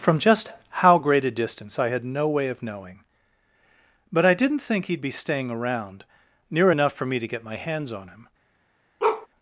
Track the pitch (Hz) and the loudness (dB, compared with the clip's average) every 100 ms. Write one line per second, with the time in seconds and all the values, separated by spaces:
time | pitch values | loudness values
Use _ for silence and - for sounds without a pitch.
0 | - 156 220 214 - - _ - 180 175 | 2 4 4 4 2 -10 _ 4 6 6
1 | 143 143 131 113 113 - 104 - 123 123 | 4 2 2 -2 -4 -4 -8 -2 -2 -2
2 | 123 135 151 147 135 120 117 104 92 98 | -4 -2 0 0 -2 -6 -8 -10 -14 -20
3 | _ _ _ _ _ _ _ _ _ _ | _ _ _ _ _ _ _ _ _ _
4 | _ 165 180 180 262 294 - 214 - 165 | _ 2 4 4 2 0 -2 -4 -2 -4
5 | 135 - - 139 127 117 120 123 101 98 | -4 -6 -4 -4 -4 -4 -2 -4 -6 -14
6 | - _ _ _ _ 160 190 151 143 - | -20 _ _ _ _ 2 4 4 2 0
7 | 131 127 110 120 110 110 - 156 139 104 | -4 -4 -4 -8 -10 -10 -6 -6 -6 -10
8 | 92 101 117 _ _ _ _ _ _ _ | -12 -20 -20 _ _ _ _ _ _ _
9 | 427 427 - _ | -2 -2 -10 _